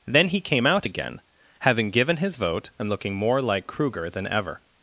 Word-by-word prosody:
Then 150 +9 +6
he 200 +2 -1
came 120 - +1
out - - +4
again, - - -6 0.4
having 115 -5 +3
given 125 +10 +3
his 190 +1 -2
vote 85 - -3
and 105 - -4
looking 100 -1 -4
more 115 +7 +1
like 100 -7 -1
Kruger 110 - -3
than 95 +2 -6
ever. 105 -1 -3
115 Hz, 200 wpm, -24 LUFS, 100-145 Hz, 0.4 s, Then